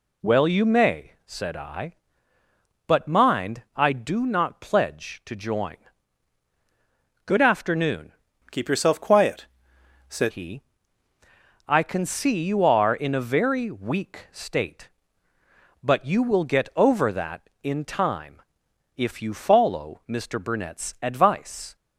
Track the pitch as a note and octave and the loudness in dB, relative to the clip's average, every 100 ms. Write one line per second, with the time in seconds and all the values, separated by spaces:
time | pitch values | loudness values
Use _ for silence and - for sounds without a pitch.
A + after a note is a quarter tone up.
0 | _ _ G#2+ B2 D#3 F3+ A3 A3+ G3+ D#2 | _ _ 2 4 4 2 2 4 2 0
1 | - _ _ - F#2 D#2+ D2 D#2 D3 _ | -12 _ _ -10 -8 -8 -10 -10 -10 _
2 | _ _ _ _ _ _ _ _ - D#3 | _ _ _ _ _ _ _ _ 0 0
3 | - F3 B3+ B2+ F#2+ A#2 _ - C#3+ C3 | 2 4 4 2 -4 -10 _ 0 0 0
4 | A2+ G#3 B3+ F#3+ D#3+ - - G#3 F#2 D2+ | -4 -4 -2 0 -2 -6 0 0 0 -6
5 | - - - G#2+ G#2+ G#2+ F#2 D#2 _ _ | -16 -16 -14 -10 -4 -4 -4 -10 _ _
6 | _ _ _ _ _ _ _ _ _ _ | _ _ _ _ _ _ _ _ _ _
7 | _ _ - G#3 C4+ G3+ - E3 D#3+ F2+ | _ _ -2 4 4 2 -2 0 0 -2
8 | D2+ _ _ _ _ - A#2+ C#3 E3 D3+ | -8 _ _ _ _ -8 -2 2 2 0
9 | - G#3 D#3 - - _ _ _ _ _ | 4 4 4 -2 -20 _ _ _ _ _
10 | _ - A#2 G#2 E2+ B2 _ _ _ _ | _ -2 -2 -2 -12 -14 _ _ _ _
11 | _ _ _ _ _ _ - D3+ D#3+ F#3 | _ _ _ _ _ _ 0 0 2 -4
12 | F3+ - C#4 F#3+ E3+ G#3 E3+ A2+ G#2 A#2 | -4 -2 -2 -2 -2 2 4 6 4 2
13 | C#3+ C3+ A#2+ C#3 B3+ C4 A#3 A2 G2+ F3 | -2 -2 0 0 0 -2 -6 -8 -4 -4
14 | - - - - - D3+ F2 - - _ | -6 -16 -20 -18 -6 -4 -4 -10 -20 _
15 | _ _ _ _ _ _ _ _ B2 C3+ | _ _ _ _ _ _ _ _ 0 0
16 | B2+ G3+ B3 G3 D3 C3+ C3 - A#3+ A#3 | 2 -2 0 0 2 0 0 2 2 4
17 | B2 F#2 E2 E2+ _ _ C#3+ C#3+ D3 - | 0 -2 -8 -10 _ _ -6 -6 -6 -2
18 | F3+ F2+ D2 C#2+ _ _ _ _ _ - | -2 -2 -10 -20 _ _ _ _ _ -6
19 | A#2+ - A2 G#2 - A3 G#3+ E2 D2+ - | -6 -4 -8 -8 4 4 4 -4 -10 -16
20 | - A#2 - A#2 F#2+ A2+ F2 - - - | -8 -8 -6 -6 -4 -6 -6 -8 -14 -6
21 | B2 B2 F#3+ - - - - - _ | -8 2 2 2 -10 -16 -18 -20 _